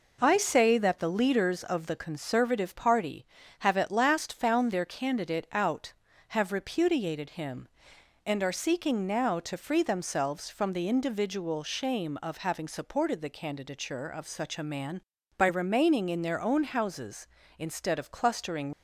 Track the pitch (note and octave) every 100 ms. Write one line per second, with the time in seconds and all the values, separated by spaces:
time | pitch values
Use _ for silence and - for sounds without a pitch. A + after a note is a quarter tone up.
0 | _ _ C4 G4 - B3+ A3+ A#3 G3+ -
1 | E3 F#3+ B3+ B3 F3+ F3+ - F3+ D#3+ D#3+
2 | - D3+ - A3+ A#3+ A#3+ F3+ - A#3 A#3
3 | D#3+ - - - - - G3+ F#3+ - G#3
4 | C4+ D#4 - - A#3 A#3 B3 F#3 F3 -
5 | C4 B3 E3 E3 - G#3 F#3+ C3 - _
6 | _ _ _ A3 F#3 G3 - - F4 D#4+
7 | F3+ D3+ C#3+ - D3 B2+ B2+ _ - -
8 | _ _ - G#3 F#3+ F3 - E4+ D#4+ A3+
9 | F#3+ G#3+ B3+ E3+ - F3+ - D#4 D#4 F#3+
10 | - D#3+ C#3 D3 - - G3 F3+ F3 B3+
11 | C4+ G#3 G3+ G3 E3+ D#3 D3 - C4 B3
12 | D#3+ C#3+ E3 - F#3+ E3+ D#3 - - C4+
13 | D#4 G3+ D3+ - D#3+ C#3+ C3+ C3+ - C3
14 | D3+ D#3 D3 - D#3 - D3+ C#3+ C#3 F3+
15 | _ _ _ - F#3 F3+ F3+ A3+ E4 C#4
16 | F3+ E3+ E3+ E3+ G#3 D4 C#4 B3+ G#3+ D#3
17 | A2 - - _ _ - D#3+ - F#3+ D3+
18 | C#3+ - A#3+ A3+ - D#3+ C#3+ -